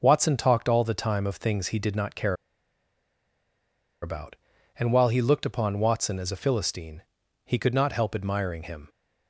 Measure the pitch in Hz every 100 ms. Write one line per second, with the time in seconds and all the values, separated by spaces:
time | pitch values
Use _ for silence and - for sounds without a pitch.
0 | 123 147 - 135 135 117 - 117 113 104
1 | 113 104 101 95 113 104 90 110 107 101
2 | 101 - 104 92 _ _ _ _ _ _
3 | _ _ _ _ _ _ _ _ _ _
4 | 85 78 73 - _ _ _ - 120 123
5 | 123 123 120 147 135 - 104 101 110 113
6 | - 95 90 95 139 120 - - 80 78
7 | _ _ _ _ - 120 131 123 139 120
8 | 110 104 98 101 95 82 80 78 73 _
9 | _ _